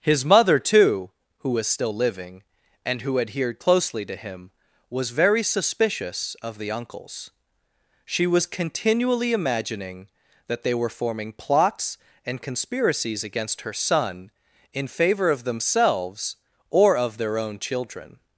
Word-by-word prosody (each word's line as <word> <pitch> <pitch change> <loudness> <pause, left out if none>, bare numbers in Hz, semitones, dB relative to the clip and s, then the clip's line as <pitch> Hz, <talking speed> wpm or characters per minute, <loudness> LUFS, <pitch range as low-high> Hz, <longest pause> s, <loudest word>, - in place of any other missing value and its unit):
His 150 -4 +3
mother, 200 +3 +8
too, 150 - +4 0.3
who 130 - -3
was 115 -3 -1
still 110 - 0
living, 95 -6 -3 0.4
and 125 -1 -3
who 130 -1 0
adhered 125 -1 -3
closely 180 - +2
to - - -8
him, 95 -3 -12 0.4
was 125 -1 -3
very 205 - +4
suspicious 200 - -1
of 115 -2 -9
the 105 0 -6
uncles. 115 +2 -9 0.7
She 175 - 0
was 175 0 +3
continually 235 +8 0
imagining 110 - -3 0.4
that 120 - -5
they 125 - 0
were 120 -1 -1
forming 110 -2 -5
plots - - +1 0.3
and 125 0 -6
conspiracies 125 - -1
against 110 +1 -4
her - - -7
son 90 +3 -1 0.4
in 135 0 -4
favor 180 - +2
of 135 -5 -1
themselves 115 - 0 0.3
or 195 +3 +6
of 120 -3 -2
their 110 -2 -3
own 110 -2 -5
children. 125 +2 -7
120 Hz, 135 wpm, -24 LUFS, 110-175 Hz, 0.7 s, mother